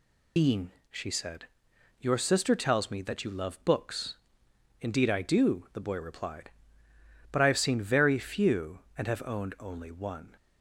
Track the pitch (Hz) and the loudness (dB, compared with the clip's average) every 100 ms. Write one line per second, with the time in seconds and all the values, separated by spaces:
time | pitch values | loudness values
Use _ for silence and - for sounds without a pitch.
0 | _ _ _ 165 151 104 90 _ _ - | _ _ _ 2 4 2 -4 _ _ -10
1 | 101 - 87 82 - _ _ _ _ _ | -6 -6 -8 -12 -18 _ _ _ _ _
2 | 123 123 - 185 - 233 143 113 - 98 | 0 0 2 2 4 2 4 2 0 -6
3 | 95 - 110 95 95 - - 160 - - | -6 -6 -6 -6 -6 -2 2 2 0 -10
4 | - - _ _ _ _ _ _ 120 120 | -10 -12 _ _ _ _ _ _ -2 2
5 | 120 98 92 190 262 92 - - 98 92 | 2 2 2 4 4 2 -6 -10 -6 -6
6 | 80 - 85 78 - _ - _ _ - | -6 -8 -8 -10 -18 _ -20 _ _ -20
7 | - - - 139 139 131 - 120 101 131 | -20 -20 -6 2 4 4 0 -2 2 4
8 | 147 131 - - 202 101 80 90 _ - | 4 2 -2 2 2 2 -2 -12 _ -8
9 | 120 117 - 107 95 - 104 87 82 85 | -4 -4 -4 -4 -6 -8 -10 -10 -12 -8
10 | 98 85 85 - _ _ | -8 -8 -14 -20 _ _